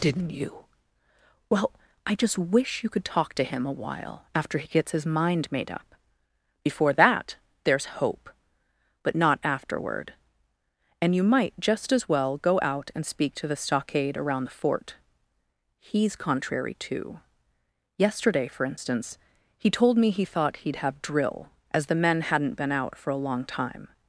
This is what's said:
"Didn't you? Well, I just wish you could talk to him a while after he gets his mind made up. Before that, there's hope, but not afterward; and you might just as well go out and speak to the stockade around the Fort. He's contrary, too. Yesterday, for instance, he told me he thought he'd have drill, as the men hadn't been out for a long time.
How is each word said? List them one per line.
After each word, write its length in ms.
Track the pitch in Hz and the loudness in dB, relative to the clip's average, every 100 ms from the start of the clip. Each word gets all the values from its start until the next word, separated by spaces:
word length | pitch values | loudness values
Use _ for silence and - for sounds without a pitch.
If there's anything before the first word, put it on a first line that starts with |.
"Didn't 300 | 165 131 170 | 0 0 -4
you? 340 | - - - - _ _ _ _ _ _ _ _ | -6 -8 -8 -20 _ _ _ _ _ _ _ _
Well, 280 | 208 208 _ _ _ - | 0 0 _ _ _ -4
I 80 | |
just 200 | 208 226 | 0 0
wish 460 | - 170 220 262 - | 0 4 2 2 -4
you 80 | 220 | -4
could 160 | 202 | -4
talk 300 | - - 156 | -2 -2 0
to 80 | - | -2
him 240 | 127 131 131 | -2 -2 -4
a 100 | 139 | -4
while 480 | - 139 - - _ | -8 -8 -10 -14 _
after 240 | 160 - 147 | -2 -2 -4
he 100 | - | 0
gets 260 | 160 - | 0 2
his 120 | 160 | -4
mind 460 | 156 156 170 175 147 | 0 2 2 2 -2
made 180 | 135 - | -4 -6
up. 240 | 85 - _ _ _ _ _ _ _ | -10 -12 _ _ _ _ _ _ _
Before 280 | 147 - 147 | -4 2 4
that, 440 | 139 190 - - - _ _ | 8 6 6 -6 -16 _ _
there's 360 | - 135 - - | 2 2 0 -2
hope, 300 | 123 - - _ _ _ _ _ _ _ | -2 -4 -14 _ _ _ _ _ _ _
but 120 | - | -2
not 260 | 165 165 135 | 2 2 2
afterward; 680 | 156 139 - 80 - 52 - - _ _ _ _ _ _ _ _ | 0 -4 -4 -6 -4 -6 -8 -20 _ _ _ _ _ _ _ _
and 120 | 170 | 0
you 80 | 180 | 2
might 300 | 196 262 214 - | 4 4 2 -2
just 320 | - 220 - | 0 0 2
as 160 | 262 - | 0 2
well 300 | 147 135 143 | 0 0 0
go 200 | 175 190 | 2 2
out 280 | 143 139 - | 0 -2 -6
and 120 | - 156 | -8 -8
speak 280 | - 143 | -2 -4
to 140 | - 151 | -2 -6
the 100 | 147 | -6
stockade 580 | - 139 - 147 139 - | -2 -2 0 -2 -2 -4
around 300 | 143 135 127 | -4 -4 -4
the 100 | - | -2
Fort. 380 | 151 147 - - _ _ _ _ _ _ _ _ | -2 -2 -6 -20 _ _ _ _ _ _ _ _
He's 380 | - 208 214 - | -4 0 0 -2
contrary, 600 | - 131 - 127 - - | -2 -2 -2 -4 -4 -8
too. 440 | - - - - _ _ _ _ _ _ _ - | -8 -8 -8 -14 _ _ _ _ _ _ _ 0
Yesterday, 500 | 202 - 233 156 123 | 0 2 0 0 -4
for 160 | - | -4
instance, 540 | 131 143 - 120 - - _ _ _ _ | -4 -4 -4 -4 -4 -16 _ _ _ _
he 120 | 214 | 0
told 280 | - 240 233 | 4 4 6
me 140 | 226 | 4
he 120 | 196 | 2
thought 400 | 185 170 151 - | -2 0 -2 -2
he'd 180 | 156 143 | -6 -2
have 200 | 143 143 | -4 -4
drill, 480 | - 147 135 50 - _ _ | -2 0 0 -4 -16 _ _
as 160 | - 143 | -2 0
the 80 | 165 | 2
men 260 | 170 165 | 4 2
hadn't 340 | 160 151 143 - | 2 0 0 -2
been 160 | 143 | -2
out 240 | 139 131 - | -2 -4 -6
for 140 | - | -4
a 160 | 139 139 | -2 -2
long 180 | 123 | -4
time. 460 | 127 - 123 - 104 _ | -4 -4 -6 -6 -18 _